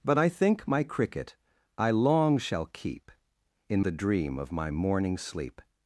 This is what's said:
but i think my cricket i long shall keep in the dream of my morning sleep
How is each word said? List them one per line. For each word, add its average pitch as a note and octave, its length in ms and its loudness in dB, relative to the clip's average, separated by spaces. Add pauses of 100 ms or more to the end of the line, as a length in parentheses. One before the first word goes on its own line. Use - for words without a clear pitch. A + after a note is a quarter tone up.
but C#3+ 140 2
i D#3+ 120 4
think G3 380 2
my C#3 160 2
cricket - 540 -4 (420)
i A2 120 2
long C#3+ 480 4
shall E2+ 260 -2
keep - 480 -10 (560)
in G2 160 0
the F#2+ 80 0
dream D#2+ 480 0
of C#2 100 -8
my D#2+ 220 -4
morning F#2 440 0
sleep - 460 -10 (240)